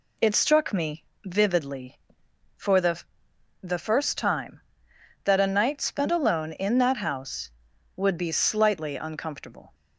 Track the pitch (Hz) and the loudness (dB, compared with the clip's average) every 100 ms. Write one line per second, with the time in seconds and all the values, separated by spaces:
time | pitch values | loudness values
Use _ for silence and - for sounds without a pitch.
0 | _ _ 220 208 - 302 302 190 156 151 | _ _ 0 2 4 2 4 -2 -2 -6
1 | _ _ 190 180 208 175 139 135 127 - | _ _ -4 2 2 2 0 -8 -10 -18
2 | _ _ _ _ _ _ - 190 175 170 | _ _ _ _ _ _ 2 4 4 -2
3 | - _ _ _ _ _ 180 175 - 233 | -10 _ _ _ _ _ -6 -4 0 0
4 | 285 - 208 156 120 - _ _ _ - | 0 -2 -2 -2 -4 -18 _ _ _ -20
5 | - _ - 196 196 196 233 285 - - | -20 _ 0 2 4 2 0 -2 -6 -2
6 | 294 339 262 165 156 - 196 247 254 247 | 0 2 2 0 -2 -4 0 2 2 0
7 | 185 135 135 - - _ _ _ _ - | -2 -4 -8 -12 -12 _ _ _ _ -2
8 | 196 165 170 156 - 214 214 180 151 139 | -2 0 -2 -2 -2 2 2 2 -4 -6
9 | 160 156 160 143 131 - - _ _ | -6 -6 -8 -8 -14 -16 -20 _ _